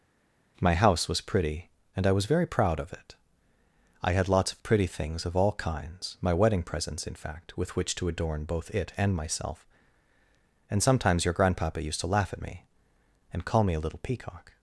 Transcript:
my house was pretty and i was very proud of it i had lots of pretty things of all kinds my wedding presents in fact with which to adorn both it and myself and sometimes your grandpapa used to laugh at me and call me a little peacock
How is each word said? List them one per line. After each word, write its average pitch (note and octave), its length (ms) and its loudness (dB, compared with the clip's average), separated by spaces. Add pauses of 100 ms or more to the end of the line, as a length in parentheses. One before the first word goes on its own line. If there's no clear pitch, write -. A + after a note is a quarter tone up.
(600)
my F2 120 6
house F2+ 360 4
was E2+ 100 -2
pretty D#2+ 500 -2 (280)
and G2 100 2
i F#2+ 60 6
was G2 120 2
very D#3+ 200 2
proud E2+ 340 0
of C#2+ 140 -10
it - 220 -20 (880)
i F2+ 80 2
had F#2+ 160 2
lots F#2+ 240 4
of - 100 -20
pretty G#2 240 2
things D#2+ 400 -6
of F2 100 -4
all G2 180 4
kinds D#2+ 680 -8
my F2+ 120 0
wedding G2 300 4
presents D#2 460 -6
in E2+ 80 -10
fact - 440 -14
with F2+ 200 -4
which - 180 -2
to F2+ 140 -2
adorn D#2+ 340 -4
both E2 320 -6
it F2 220 -2
and G2 180 2
myself - 500 -6 (1040)
and G2+ 140 2
sometimes G2+ 400 4
your E2+ 100 0
grandpapa F2 480 0
used D2+ 200 -6
to E2+ 60 -4
laugh G2 260 0
at - 100 -10
me - 240 -12 (680)
and F2 140 -6
call A2 180 4
me F2+ 120 2
a D#2 40 -2
little D#2 220 -6
peacock - 520 -10 (100)